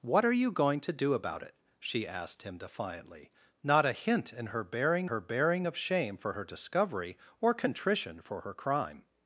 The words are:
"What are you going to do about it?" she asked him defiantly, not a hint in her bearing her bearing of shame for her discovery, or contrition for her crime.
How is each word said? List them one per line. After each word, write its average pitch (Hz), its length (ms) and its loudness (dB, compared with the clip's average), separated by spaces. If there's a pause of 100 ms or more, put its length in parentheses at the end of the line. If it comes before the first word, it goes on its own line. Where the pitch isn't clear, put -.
"What 151 220 4
are 233 80 4
you 247 200 2
going 143 300 4
to 175 120 -4
do 143 200 2
about 90 280 -2
it?" 71 140 -14 (240)
she 107 280 -4
asked 87 360 -8
him 95 160 -8
defiantly, 87 720 -10 (320)
not 147 220 6
a 127 80 2
hint 220 380 0
in 113 160 -8
her 110 160 -2
bearing 156 460 0
her 120 160 -2
bearing 156 460 0
of 170 100 -2
shame 135 420 0
for 101 160 -4
her 101 100 -6
discovery, 92 720 -2 (240)
or 233 120 6
contrition 170 680 0
for 92 200 -6
her 98 120 -8
crime. 110 520 -2 (200)